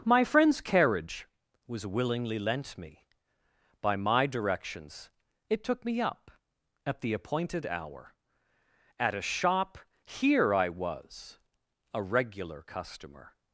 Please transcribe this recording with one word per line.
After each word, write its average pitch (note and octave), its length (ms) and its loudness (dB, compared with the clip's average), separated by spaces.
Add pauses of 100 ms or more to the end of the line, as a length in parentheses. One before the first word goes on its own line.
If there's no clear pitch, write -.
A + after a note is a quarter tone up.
My B3 200 4
friend's D4+ 380 6
carriage A2+ 640 2 (400)
was A2+ 180 -6
willingly A#2 540 -2
lent A#2 360 -2
me. D#2+ 300 -14 (760)
By G#2 140 2
my A2 300 2
directions, G2 880 -6 (360)
it A3 160 -2
took B3 220 -4
me A#3 160 -2
up - 300 -6 (560)
at C#3 140 -4
the A2+ 120 -2
appointed D#3+ 540 -4
hour, D#2 480 -8 (840)
at A#2 140 2
a G2+ 80 -6
shop F#3+ 560 0 (260)
here A#3+ 520 2
I F2+ 140 4
was F2 680 -8 (560)
a A2+ 80 -4
regular G2 640 -2
customer. - 720 -12 (180)